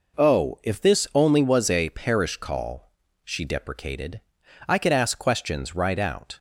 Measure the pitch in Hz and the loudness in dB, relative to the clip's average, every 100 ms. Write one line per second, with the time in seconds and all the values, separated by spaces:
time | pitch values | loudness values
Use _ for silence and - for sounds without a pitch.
0 | _ - 147 113 71 - 113 104 190 202 | _ 2 4 4 0 -4 -6 0 2 2
1 | - 143 156 147 131 127 104 87 80 - | 2 2 4 4 4 2 4 0 0 -4
2 | - 113 85 - - 67 60 62 _ _ | -2 0 0 -6 -6 -6 -6 -12 _ _
3 | _ _ - - 73 73 - 67 - 65 | _ _ -12 -8 -4 -6 -6 -10 -10 -8
4 | 73 101 _ _ _ - - 190 180 139 | -10 -12 _ _ _ -16 -4 0 2 2
5 | 120 - - 117 - 73 69 87 92 92 | 0 0 0 -2 -4 -6 -6 -2 -2 0
6 | 101 57 - - | -4 -6 -14 -20